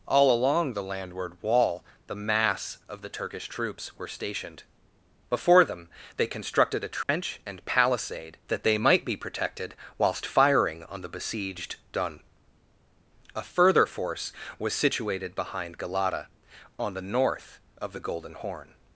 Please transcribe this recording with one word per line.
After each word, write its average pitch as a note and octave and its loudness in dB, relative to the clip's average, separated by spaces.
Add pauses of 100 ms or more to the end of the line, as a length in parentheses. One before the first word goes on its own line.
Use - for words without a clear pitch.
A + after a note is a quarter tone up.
All C#3 6
along C3+ 2
the G2+ -2
landward F#2 -6
wall G#2+ 2 (220)
the G#2 -4
mass G#2+ 0 (100)
of G#2 -10
the G2+ -10
Turkish F#2+ -8
troops - -6
were F2+ -8
stationed. G2 -8 (680)
Before F3 8
them F2+ -4 (280)
they A#2 2
constructed A#2 0
a G2 -8
trench - -4
and G2 -10
palisade, G2 0 (100)
that G#2+ -2
they A2 4
might C3+ 4
be A2 -2
protected - -6 (220)
whilst G2 2
firing A2+ 4
on F#2+ -10
the F2+ -8
besieged; F#2+ -6 (140)
dun E2+ -2 (1120)
a - -4
further F3 4
force - -6 (280)
was G#2+ -2
situated G2 -2
behind F2+ -6
Galata, F2+ -2 (500)
on G#2+ -2
the F#2 -4
North G#2 -2 (160)
of G2 -6
the F#2+ -10
Golden E2+ -6
Horn. E2 -10 (200)